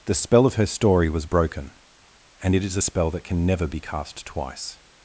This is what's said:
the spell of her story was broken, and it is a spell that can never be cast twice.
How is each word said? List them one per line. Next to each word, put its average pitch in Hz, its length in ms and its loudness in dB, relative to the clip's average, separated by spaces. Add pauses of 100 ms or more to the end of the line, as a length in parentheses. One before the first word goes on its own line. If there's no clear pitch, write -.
the 104 80 -2
spell 120 320 4
of 127 100 2
her 107 100 2
story 90 440 4
was 78 160 -4
broken, 78 480 -2 (680)
and 95 140 2
it 95 100 2
is 95 120 -6
a 98 60 -2
spell 85 320 -2
that 87 120 -10
can 87 220 -2
never 90 200 0
be 76 140 -8
cast - 460 -10
twice. - 540 -12 (240)